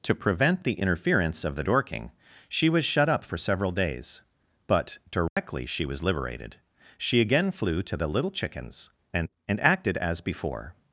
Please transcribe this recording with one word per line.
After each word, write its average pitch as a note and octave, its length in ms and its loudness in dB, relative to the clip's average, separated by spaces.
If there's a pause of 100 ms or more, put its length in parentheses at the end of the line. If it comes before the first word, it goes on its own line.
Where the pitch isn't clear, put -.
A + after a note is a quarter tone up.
To - 120 4
prevent C3+ 480 2
the A#2+ 100 0
interference F#2 720 0
of C#2+ 100 -2
the C#2+ 80 -4
Dorking, C#2+ 500 -2 (360)
she - 220 2
was D#3+ 160 2
shut D3 240 4
up - 160 0
for F2+ 120 -6
several F#2+ 340 0
days; E2 500 -2 (460)
but F2 300 2 (140)
directly E2 540 -2
she - 200 -4
was C2+ 160 -6
liberated, B1 540 -4 (420)
she - 240 4
again D3 300 4
flew F2+ 320 0
to - 140 -4
the D#2+ 100 0
little F2 240 0
chickens - 600 -8 (220)
and E2+ 140 0 (220)
and G#2 100 0
acted D3 380 2
as E2+ 240 -2
before. C#2 520 -6 (200)